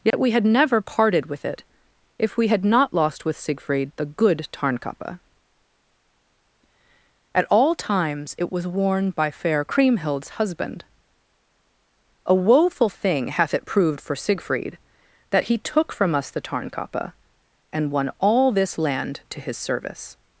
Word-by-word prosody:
Yet 225 - +2
we 255 - +3
had 235 -2 +2
never 235 +1 +5
parted 220 +2 +2
with - - -9
it, - - -6 0.5
if 220 0 -2
we 230 -1 +3
had 210 -3 +2
not 245 +6 +4
lost 155 -3 0
with 160 -1 -2
Siegfried 140 -2 -3
the 150 - -4
good 155 0 +1
Tarnkappe. 135 -4 -5 2.1
At - - +2
all 265 +11 +5
times 155 - -2
it 175 - -3
was 180 -1 -3
worn 195 +1 0
by 155 -3 -1
fair 150 -1 -1
Kriemhild's 160 - +1
husband. 205 -6 -5 1.4
A 185 - +5
woeful 245 - +5
thing 175 -10 -2
hath 170 -4 +1
it - - -1
proved 160 -8 +1
for 145 - -5
Siegfried 200 +8 -3 0.5
that - - +3
he 235 - +1
took 310 +7 0
from 190 -5 0
us 140 -2 -1
the - - -6
Tarnkappe, - - -6 0.6
and 155 -2 -2
won 140 -1 -1
all 245 +7 +4
this 195 -3 0
land 145 -5 -2
to - - -9
his - - -7
service." 60 - -6
185 Hz, 145 wpm, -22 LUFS, 150-225 Hz, 2.1 s, never